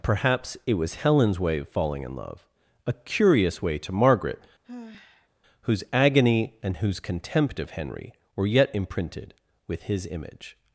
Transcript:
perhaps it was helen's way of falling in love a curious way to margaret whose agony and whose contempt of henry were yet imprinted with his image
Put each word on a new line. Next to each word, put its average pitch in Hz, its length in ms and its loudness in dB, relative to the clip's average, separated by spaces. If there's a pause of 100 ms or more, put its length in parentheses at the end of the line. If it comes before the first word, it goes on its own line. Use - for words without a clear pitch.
perhaps 127 640 0
it 113 100 2
was 82 200 -2
helen's 127 440 2
way 85 180 0
of 71 120 -8
falling 73 340 -4
in 65 120 -10
love 50 300 -12 (420)
a 135 60 -2
curious 127 680 2
way 80 160 -2
to - 140 -8
margaret 98 480 4 (1200)
whose 107 300 0
agony 123 720 2
and 95 160 -4
whose 101 200 -2
contempt 104 640 -2
of 76 120 -8
henry 60 420 -10 (200)
were 98 120 -2
yet 123 260 4
imprinted 87 640 -6 (340)
with 82 140 -6
his 95 240 -4
image - 500 -12 (180)